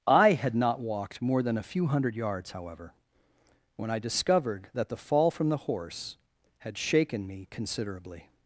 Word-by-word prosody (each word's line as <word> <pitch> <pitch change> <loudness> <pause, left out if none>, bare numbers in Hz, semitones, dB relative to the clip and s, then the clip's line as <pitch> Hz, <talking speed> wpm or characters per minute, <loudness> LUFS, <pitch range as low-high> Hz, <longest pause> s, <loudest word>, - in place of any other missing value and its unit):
I 210 -1 +9
had 130 -7 -1
not 120 +1 +2
walked 105 -3 -6
more 130 +1 +2
than 120 -2 0
a 110 - -5
few 180 -2 -1
hundred 135 -5 0
yards, 100 -5 -5
however, 85 -2 -12 0.8
when 110 +1 -6
I 115 - -1
discovered 115 - +1
that - - -3
the - - -6
fall 155 +3 +3
from 160 -2 -1
the 155 - +2
horse 85 - -6 0.4
had - - -11
shaken 135 -11 +1
me 95 -1 -13
considerably. 95 -6 -7
115 Hz, 170 wpm, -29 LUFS, 95-140 Hz, 0.8 s, I